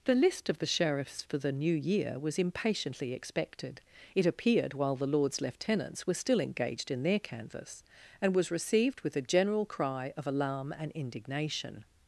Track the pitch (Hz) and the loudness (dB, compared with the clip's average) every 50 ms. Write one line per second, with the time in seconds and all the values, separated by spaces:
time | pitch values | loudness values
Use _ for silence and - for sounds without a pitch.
0 | _ - 254 254 311 381 359 - _ - 165 - 160 - - - 175 156 143 139 | _ 4 4 6 6 4 4 2 _ -4 -2 -2 -2 -2 2 2 2 2 2 0
1 | 143 - - - - _ - 143 131 143 139 135 147 170 170 151 135 156 202 202 | -2 -4 -8 -12 -6 _ -4 0 0 0 0 2 2 2 2 2 0 0 0 0
2 | - - - 131 147 156 147 - 180 180 - - - 220 202 - - 143 131 - | 0 -2 -4 -4 -4 -2 0 0 0 0 -2 0 0 0 0 0 -2 -6 -4 -4
3 | 147 123 127 - - - _ 165 156 - - - - 127 127 - - _ - - | -6 -6 -6 -8 -10 -6 _ -4 -4 -4 -8 -12 -10 -10 -10 -12 -18 _ -20 -20
4 | - - - 196 165 170 160 - - 233 240 175 131 135 135 135 139 139 135 127 | -20 -2 0 4 4 4 2 4 2 4 4 4 2 0 0 0 0 0 2 0
5 | 139 135 147 147 143 135 - - 139 127 - _ - - 220 185 127 - - - | 0 2 4 4 4 2 2 -2 -4 -4 -6 _ -2 0 0 0 0 -4 -8 -6
6 | - - 175 - - - 254 202 - 131 127 - 120 117 117 120 - - 143 123 | -2 -2 -2 -2 2 2 2 2 2 -2 -2 -2 -2 -2 -2 -6 -4 -4 -4 -2
7 | 131 170 202 208 - - - 113 110 - - - - - - - _ _ - - | 0 0 0 0 -2 -6 -10 -10 -10 -10 -10 -12 -12 -12 -18 -18 _ _ -20 -20
8 | - - - - 196 196 185 185 170 - 170 165 - - - 220 233 277 254 - | -20 -20 -6 0 0 2 4 4 2 2 -2 -6 -2 2 2 4 4 2 0 -2
9 | - 147 - 147 127 - - 180 190 202 214 214 214 - - - 151 135 135 131 | -6 -2 -2 -2 -2 4 4 4 4 4 2 0 -2 -4 -2 -2 -2 0 0 -4
10 | 127 139 - 151 135 147 135 139 143 135 135 135 135 143 156 - 160 147 - 160 | -6 -6 -6 -4 -4 -2 0 0 0 0 -2 -4 -4 -6 -6 -6 -8 -8 -6 -6
11 | 139 123 - 120 104 131 135 147 151 151 - - - 123 - 104 - _ _ _ | -6 -6 -6 -10 -8 -6 -4 -4 -2 -2 -4 -6 -8 -8 -12 -14 -16 _ _ _
12 | _ | _